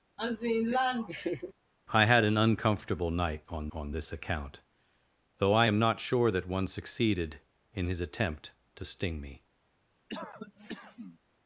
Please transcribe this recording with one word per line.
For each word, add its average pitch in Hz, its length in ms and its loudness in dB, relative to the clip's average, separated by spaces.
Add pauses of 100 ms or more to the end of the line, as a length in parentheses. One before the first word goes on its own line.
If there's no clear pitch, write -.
(1900)
I 110 140 6
had 117 180 6
an 107 140 4
uncomfortable 104 720 2
night 82 380 -2
on 76 220 -6
on 73 220 -8
this 80 180 -6
account 76 480 -6 (800)
though 98 160 4
I 113 140 6
am 104 140 4
not 113 220 2
sure 120 300 2
that 90 180 -2
one 95 180 0
succeeded 92 720 -2 (380)
in 90 120 -2
his 90 140 -2
attempt 85 500 -4 (240)
to - 100 -12
sting 82 360 -6
me. 69 220 -14 (2000)